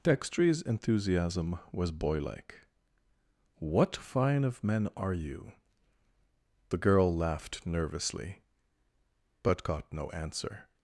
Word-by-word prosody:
Dextry's 165 +1 +4
enthusiasm 90 -7 0
was 90 -2 -2
boylike. 75 -1 -4 0.9
"What 80 -1 +3
fine 140 +2 +2
of 130 -1 -2
men 105 0 +1
are 95 0 -2
you?" 75 -6 -7 1.2
the - - 0
girl 95 -3 +6
laughed 80 -2 -3
nervously, 85 -4 -3 1.0
but - - +2
got - - -5
no - - -6
answer. 80 -1 -7
90 Hz, 100 wpm, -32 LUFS, 85-115 Hz, 1.2 s, girl